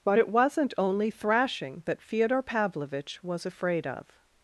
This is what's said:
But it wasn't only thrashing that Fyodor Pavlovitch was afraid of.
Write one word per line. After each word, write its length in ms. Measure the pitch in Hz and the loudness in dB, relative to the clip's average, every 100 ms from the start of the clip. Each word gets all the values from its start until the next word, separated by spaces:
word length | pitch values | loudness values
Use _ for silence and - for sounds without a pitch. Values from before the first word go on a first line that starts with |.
But 160 | - 294 | 4 4
it 100 | 202 | 4
wasn't 440 | 220 269 330 277 - | 4 4 2 0 2
only 320 | 190 202 214 | 0 2 -2
thrashing 720 | - 208 226 262 - 135 156 - | -2 0 2 2 -2 -8 -8 -6
that 160 | - | -6
Fyodor 400 | - 220 226 262 | -4 0 2 0
Pavlovitch 800 | 262 233 208 156 143 139 - - | -2 -2 -2 -2 -6 -6 -8 -12
was 240 | 180 175 185 | -8 -6 -6
afraid 400 | - 180 170 147 | -4 -2 -2 -2
of. 200 | 123 - _ _ _ | -8 -12 _ _ _